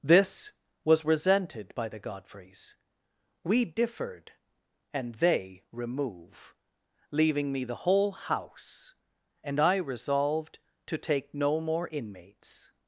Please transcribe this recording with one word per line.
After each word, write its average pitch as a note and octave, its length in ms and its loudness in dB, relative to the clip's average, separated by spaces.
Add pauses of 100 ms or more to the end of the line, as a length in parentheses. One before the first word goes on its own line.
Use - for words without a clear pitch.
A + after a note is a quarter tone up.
This F3 500 6 (300)
was D#3+ 220 6
resented D#3+ 680 2
by A2+ 120 -2
the A2 120 -10
Godfreys; G2 720 -8 (720)
we A3+ 220 2
differed, C3+ 640 -4 (600)
and A#2+ 240 -6
they G#2+ 460 0 (100)
remove, A#2 840 -6 (560)
leaving D3 400 2
me C3+ 120 -2
the A#2+ 120 -6 (100)
whole G3 260 4
house, - 840 -6 (480)
and C#3 160 -2
I E3+ 160 6
resolved C#3+ 840 -2 (300)
to D#3+ 100 -4
take C#3+ 380 -2
no D3 260 2
more D#3+ 300 -2
inmates. G2+ 800 -10 (160)